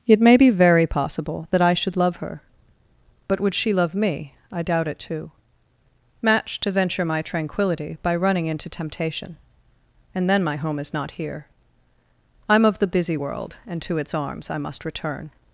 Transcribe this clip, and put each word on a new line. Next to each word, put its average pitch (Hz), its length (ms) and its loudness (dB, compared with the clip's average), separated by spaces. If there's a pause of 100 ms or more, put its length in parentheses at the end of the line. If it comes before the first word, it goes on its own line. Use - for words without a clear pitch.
"It 214 120 8
may 233 160 10
be 262 140 8
very 175 380 6
possible 156 640 -4
that 180 100 2
I 175 120 6
should 180 240 -2
love 180 200 0
her; - 240 -10 (840)
but 190 120 0
would 196 140 0
she 214 200 0
love 175 200 2
me? 180 400 -2 (180)
I 175 100 -6
doubt 165 260 0
it 147 120 -8
too 156 320 -10 (880)
match - 400 0
to 202 100 -2
venture 185 340 0
my 160 160 -2
tranquillity 160 800 -4
by 175 120 0
running 175 320 0
into 160 220 -6
temptation: 160 680 -6 (800)
and 185 140 0
then 196 140 2
my 151 140 -2
home 147 220 -4
is 143 140 -8
not 143 180 -4
here. 147 360 -10 (1040)
I'm 220 160 6
of 214 140 2
the 202 80 2
busy 175 300 -2
world, 143 420 -6 (100)
and 170 160 -8
to 165 160 -4
its 147 160 -4
arms 147 340 -6
I 160 100 -6
must 143 260 -8
return. 156 460 -8 (220)